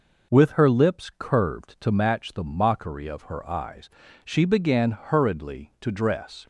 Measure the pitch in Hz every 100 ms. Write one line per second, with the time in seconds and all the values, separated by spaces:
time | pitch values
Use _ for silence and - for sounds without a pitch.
0 | _ _ _ 123 151 - 147 120 165 175
1 | - _ - 120 87 58 - - 120 101
2 | 107 113 - - 80 78 110 110 87 71
3 | 76 76 - 78 - 85 60 - - _
4 | - - - - 180 214 160 123 117 107
5 | - 156 123 80 73 67 73 _ 123 98
6 | 110 90 - -